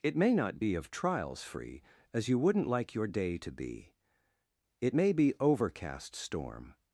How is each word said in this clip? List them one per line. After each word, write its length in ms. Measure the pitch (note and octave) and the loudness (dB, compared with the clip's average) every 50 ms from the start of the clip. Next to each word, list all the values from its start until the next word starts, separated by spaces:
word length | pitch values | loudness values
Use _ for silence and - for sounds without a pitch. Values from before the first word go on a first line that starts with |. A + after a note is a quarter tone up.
| - | 0
It 120 | D3+ - | 0 2
may 180 | D3+ F#3 B3 B3 | 4 4 6 6
not 260 | F#3 A#2 F#2+ - | 4 2 2 0
be 180 | - G#2+ G#2 F2+ | 0 0 0 0
of 160 | E2 - - | 0 -2 -6
trials 520 | - - - F3+ F#3 B2 D#2+ C#2 C2 - - | -8 -2 0 0 0 0 -2 -4 -6 -10 -12
free 380 | - - B1 A#1+ A#1+ B1+ C2+ _ - _ _ _ _ - | -10 -10 -10 -10 -10 -12 -16 _ -20 _ _ _ _ -4
As 140 | A#2 A2 | -4 2
you 120 | B2 B2+ B2 | 2 2 4
wouldn't 280 | C#3 F#3+ G#3 G#3 D3+ | 4 4 4 4 2
like 280 | - B2 B2 A2+ - - | 2 0 -2 -2 -4 -4
your 120 | A2+ A2 | -4 -4
day 320 | G#2 E2+ G#2+ F#2+ F2+ F2 | -2 0 0 0 0 -2
to 140 | E2+ - - | -4 -6 -10
be. 420 | C2 C2+ C2+ B1 A#1 A1+ - _ _ _ _ _ _ _ _ _ _ _ _ _ _ _ _ _ _ _ | -8 -8 -8 -8 -8 -12 -16 _ _ _ _ _ _ _ _ _ _ _ _ _ _ _ _ _ _ _
It 160 | A#2+ B2+ | -2 0
may 200 | - D3+ F#3+ G3+ | 2 2 2 2
be 200 | F#3 D#3 D3 C#3 - _ | 4 4 4 4 4 _
overcast 760 | C3+ D3 D3 G2+ A#2 F2+ - - - D2 C#2 C#2 - - - | 4 4 4 4 2 -2 -2 -6 -10 -8 -8 -10 -12 -14 -12
storm. 600 | - - - - E2 C#2 A#1 A1+ A#1 A#1+ C2 C2+ _ _ _ | -12 -10 -6 -6 -6 -6 -6 -10 -12 -16 -18 -20 _ _ _